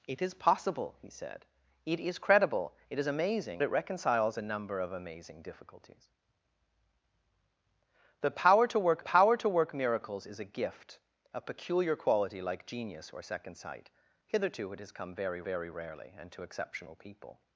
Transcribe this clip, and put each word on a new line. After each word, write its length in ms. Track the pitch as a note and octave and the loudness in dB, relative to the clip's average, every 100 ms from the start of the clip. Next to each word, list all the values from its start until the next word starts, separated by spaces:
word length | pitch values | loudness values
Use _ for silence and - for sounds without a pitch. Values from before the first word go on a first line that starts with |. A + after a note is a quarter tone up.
| - | -8
"It 140 | C3 | -4
is 120 | F3+ | -4
possible," 600 | - - F3 - D3+ F#2 - | 4 4 4 2 -2 -6 -8
he 120 | - | -18
said. 340 | - C2 G1+ _ _ _ _ | -12 -12 -12 _ _ _ _
"It 140 | - E3 | -4 -2
is 180 | F3 F3 | -2 -4
credible. 580 | - G3+ F3+ G#2 E2+ _ _ | 6 6 6 2 -2 _ _
It 80 | C3 | -2
is 80 | |
amazing, 580 | D3 D3 F3+ A3 A#2+ F2 | 0 0 0 -2 -4 -2
it 80 | C#3 | 0
reconciles 680 | C3 - F3+ C#3 A#2 A2 A2+ | 0 -2 -2 2 4 4 0
a 60 | |
number 380 | G#2+ G#2+ G2+ F#2+ | -4 -6 -4 -4
of 120 | F2+ | -4
amazing 500 | F#2 F2 E2 E2 D#2+ | -4 -8 -12 -14 -14
difficulties. 680 | F2+ - - F#2 - - _ _ _ _ _ _ _ _ _ _ _ _ _ _ _ _ _ _ _ _ _ _ | -14 -14 -18 -20 -20 -20 _ _ _ _ _ _ _ _ _ _ _ _ _ _ _ _ _ _ _ _ _ _
The 80 | C#3+ | -4
power 360 | - F3+ G#3 A#3 | 4 8 8 6
to 140 | A3 | 4
work 240 | F3 D#3+ | 2 2
power 360 | - F3+ G#3 A#3 | 4 6 8 6
to 140 | A3 | 2
work 240 | F3 D#3+ | 2 2
miracles 520 | C#3+ B2+ A2+ - G2+ G2 | 0 0 0 -2 -8 -8
is 140 | G#2 | -10
a 120 | G2 | -10
gift 480 | - G2 - - - _ _ _ | -4 -4 -4 -20 -20 _ _ _
a 80 | - | -10
peculiar 540 | - B2 - F3 F3 D3+ | -8 -10 -2 0 0 0
quality 440 | - G#2+ G2 G2 | 2 4 2 -2
like 260 | F#2 F#2 - | -4 -4 -6
genius 440 | A#2+ A2+ D#2 - | -8 -6 -10 -12
or 100 | D2 | -14
second 340 | - F2+ - E2+ | -10 -10 -10 -12
sight; 340 | E2+ B1 - _ _ _ _ | -12 -12 -16 _ _ _ _
hitherto 460 | G#3+ F#3+ - G2 | -2 -2 -4 -8
it 80 | G2+ | -8
has 100 | G2+ | -12
come 240 | - F#2 | -10 -10
very 280 | F2+ F#2+ F2 | -4 -4 -4
very 300 | F2 F#2 E2+ | -4 -4 -4
rarely 440 | E2+ E2 D2+ A#1 E2+ | -8 -10 -12 -14 -16
and 120 | F2 | -16
to 120 | - | -14
exceptional 520 | F2 - - - D2+ | -10 -8 -8 -10 -14
people. 460 | D#2+ G#2 G2 B1 - _ | -16 -18 -16 -18 -20 _